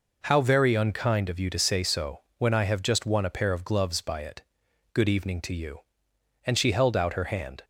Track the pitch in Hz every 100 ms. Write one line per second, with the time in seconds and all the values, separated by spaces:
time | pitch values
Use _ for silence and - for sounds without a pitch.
0 | _ _ - 147 127 135 135 110 107 -
1 | 127 110 92 87 92 87 - 95 90 -
2 | 73 - _ _ 120 110 101 104 92 110
3 | 107 107 95 - 101 90 90 104 95 85
4 | - 78 76 - _ _ _ _ _ -
5 | 104 101 95 87 - 87 78 71 _ _
6 | _ _ _ _ - 123 127 101 131 110
7 | 87 - 87 98 67 65